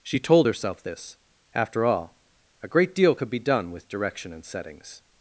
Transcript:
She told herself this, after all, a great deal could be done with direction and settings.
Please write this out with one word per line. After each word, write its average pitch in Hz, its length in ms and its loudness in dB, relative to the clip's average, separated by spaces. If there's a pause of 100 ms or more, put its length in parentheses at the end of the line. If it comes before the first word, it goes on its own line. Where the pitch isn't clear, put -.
She - 160 -2
told 160 280 6
herself 101 380 -2
this, - 340 -12 (380)
after 113 300 -2
all, 95 300 -2 (480)
a 107 40 -14
great 180 280 2
deal 175 200 4
could 117 180 -4
be 120 80 -4
done 113 320 0
with 85 180 -14
direction 98 440 -6
and 80 120 -14
settings. - 580 -12 (180)